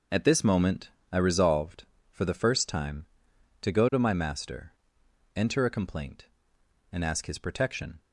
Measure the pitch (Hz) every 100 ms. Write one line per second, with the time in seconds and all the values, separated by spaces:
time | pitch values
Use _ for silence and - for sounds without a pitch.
0 | _ 95 139 156 110 92 90 95 - _
1 | _ 92 92 87 87 76 78 - - _
2 | _ - 90 85 113 131 - 85 73 73
3 | - _ _ _ _ _ - 90 123 135
4 | 117 90 78 71 - 64 - _ _ _
5 | _ _ _ - 113 139 123 117 95 -
6 | 69 - - _ _ _ _ _ _ 90
7 | 82 78 - 78 90 - 131 - 82 82
8 | _